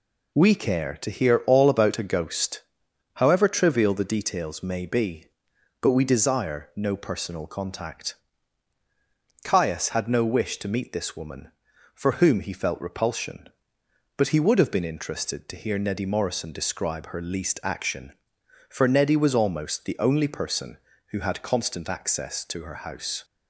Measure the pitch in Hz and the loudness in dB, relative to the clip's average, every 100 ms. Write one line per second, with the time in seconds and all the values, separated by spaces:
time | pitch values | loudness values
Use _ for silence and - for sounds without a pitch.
0 | _ _ _ 139 202 202 - 87 73 76 | _ _ _ 4 6 4 0 -2 -2 -6
1 | - - 127 120 - 131 139 120 107 - | -10 0 4 4 6 6 8 6 4 2
2 | 98 92 80 - - - _ _ _ _ | -2 -2 -2 -4 -6 -8 _ _ _ _
3 | _ - 131 180 196 - 175 117 104 98 | _ 2 4 4 2 4 2 4 2 2
4 | 98 110 - 92 80 - 92 90 90 120 | -2 -2 -2 -6 -6 -6 -6 -6 -2 0
5 | 107 85 _ _ _ _ _ _ 139 127 | 0 -6 _ _ _ _ _ _ 2 4
6 | 131 123 139 131 90 76 - - 104 98 | 4 2 2 0 -2 -6 -10 -4 -4 -4
7 | - 92 - 82 78 - 98 - 82 - | -6 -8 -6 -8 -8 -6 -8 -8 -10 -10
8 | - - _ _ _ _ _ _ _ _ | -12 -12 _ _ _ _ _ _ _ _
9 | _ _ _ _ - 190 135 85 - 117 | _ _ _ _ 2 2 2 -2 -2 -2
10 | 107 120 117 120 - - 101 113 - 85 | 0 0 2 0 -2 -6 -4 -4 -4 -8
11 | - - 78 67 - _ _ _ _ _ | -8 -10 -12 -12 -16 _ _ _ _ _
12 | 139 - 175 107 90 92 92 82 87 - | 0 4 4 4 -2 -2 -2 -2 -8 -2
13 | 113 120 - - - _ _ _ _ _ | -2 -2 -10 -14 -20 _ _ _ _ _
14 | _ - 139 156 160 220 147 98 85 80 | _ -2 2 4 4 4 4 2 -2 -6
15 | - 78 - 76 - 87 110 101 101 98 | -8 -8 -6 -8 -12 -8 -4 -2 -2 -2
16 | 95 107 95 - 82 73 - - 85 82 | -2 0 -2 -4 -10 -6 -6 -4 -4 -4
17 | 80 87 85 95 92 - 95 92 - 69 | -8 -8 -4 -4 -4 -6 -6 -4 -6 -8
18 | 67 _ _ _ _ _ _ - 127 135 | -14 _ _ _ _ _ _ 0 4 4
19 | 143 151 147 127 107 80 76 - - - | 4 4 4 4 2 -2 -6 -8 -8 0
20 | 117 147 147 - 78 - 64 - _ _ | 2 2 0 -4 -4 -4 -8 -14 _ _
21 | _ 101 92 90 - 123 - 87 82 90 | _ -6 -4 -6 -2 -2 -2 -8 -8 -6
22 | - - 69 - - 85 78 73 82 69 | -6 -6 -6 -10 -8 -10 -10 -12 -12 -10
23 | - - - _ | -10 -10 -12 _